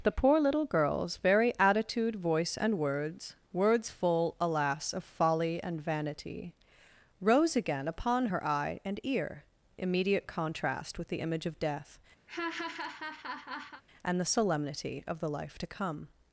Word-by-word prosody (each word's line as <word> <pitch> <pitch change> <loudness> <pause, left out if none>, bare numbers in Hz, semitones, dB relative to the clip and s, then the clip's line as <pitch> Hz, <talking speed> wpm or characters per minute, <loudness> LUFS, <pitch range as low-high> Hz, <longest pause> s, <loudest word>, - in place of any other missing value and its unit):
The 210 - +4
poor 280 +8 +5
little 300 +1 +3
girl's 170 - +1
very 210 +6 +6
attitude, 220 +3 +4
voice, 165 -3 +1
and 215 -1 +1
words 150 +2 -3 0.2
words 220 +5 +3
full, 170 -2 +1
alas! 150 -4 +1
of 185 -2 -5
folly 165 0 +1
and 170 -5 -5
vanity 150 +2 -5 0.7
rose 265 - +6
again 155 - -1
upon 240 +9 0
her 180 -8 -2
eye 145 -1 0
and 195 +1 -4
ear, 235 - -3 0.3
immediate 185 +1 +1
contrast 160 +1 -3
with 170 - -7
the - - -4
image 160 +1 -3
of 160 - -7
death, 145 -2 -4 2.0
and 180 0 0
the 180 - 0
solemnity 150 - 0
of 165 - -6
the 165 - -2
life 145 -1 -7
to 175 - -6
come. 165 -3 -6
170 Hz, 140 wpm, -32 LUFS, 155-210 Hz, 2.0 s, very